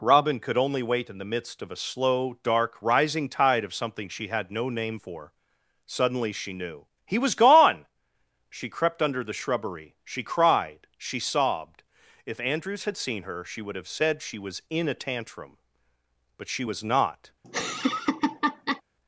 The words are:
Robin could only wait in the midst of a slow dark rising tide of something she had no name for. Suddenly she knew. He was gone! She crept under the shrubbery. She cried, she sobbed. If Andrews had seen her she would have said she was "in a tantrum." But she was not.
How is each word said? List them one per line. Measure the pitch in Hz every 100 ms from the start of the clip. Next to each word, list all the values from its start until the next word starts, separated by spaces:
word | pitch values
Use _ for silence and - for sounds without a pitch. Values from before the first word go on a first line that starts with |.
Robin | 110 143 147 127
could | - 120
only | 139 139
wait | 117 123 120
in | 98
the |
midst | 98 117 - -
of | 95
a |
slow | 87 - 127 131 127 131 120
dark | 120 113 117 -
rising | 110 123 151 156 135
tide | - 135 120
of | 101
something | - 117 107 98
she | - 101
had | 110 95
no | 107 127
name | 117 113
for. | 110 - 82 76 _ _ _ _ _ -
Suddenly | - 127 127 113
she | 104 -
knew. | 92 90 76 _ _ -
He | 214
was | 254
gone! | - 240 320 269 165 - _ _ _ _ _ _
She | - 117
crept | - 165 165
under | 147 131
the | 110
shrubbery. | 104 - 120 104 85 76 _
She | - 131
cried, | 117 - 165 127 82 76 _ _
she | - 127
sobbed. | - 147 135 87 76 _ _ _ _ _ -
If | 113
Andrews | 123 156 190 202
had | 208 -
seen | - 107
her | 90 87
she | 90 -
would | 101 95
have | 90
said | - 156 151
she | - 107
was | 98 92 _
"in | 160 165
a |
tantrum." | 127 - 123 110 - 71 67 _ _ _ _ _ _ _ -
But | 101
she | -
was | 120 98
not. | 107 131 101 - - _ - - - - - - - - 302 - 294 - - - _ _